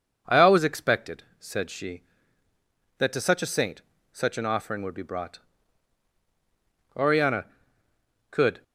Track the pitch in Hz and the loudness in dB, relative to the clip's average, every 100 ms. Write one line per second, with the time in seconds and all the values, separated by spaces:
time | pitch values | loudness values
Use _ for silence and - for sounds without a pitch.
0 | _ _ - 131 180 190 151 - - 113 | _ _ 0 6 8 6 2 -2 0 -2
1 | - 82 _ _ - 107 87 - 95 87 | -2 -16 _ _ -10 -8 -8 -10 -12 -12
2 | _ _ _ _ _ _ _ _ _ _ | _ _ _ _ _ _ _ _ _ _
3 | 131 131 147 180 - - 110 - _ _ | -2 -2 0 0 0 -2 -4 -6 _ _
4 | _ - 127 - 113 110 - 104 98 90 | _ -6 -4 -4 -2 -4 -4 -8 -8 -10
5 | 87 90 87 - _ _ _ _ _ _ | -10 -10 -10 -16 _ _ _ _ _ _
6 | _ _ _ _ _ _ _ _ _ - | _ _ _ _ _ _ _ _ _ -2
7 | 147 151 147 110 - _ _ _ _ _ | 0 2 2 0 -6 _ _ _ _ _
8 | _ _ _ - 127 - _ | _ _ _ 0 0 0 _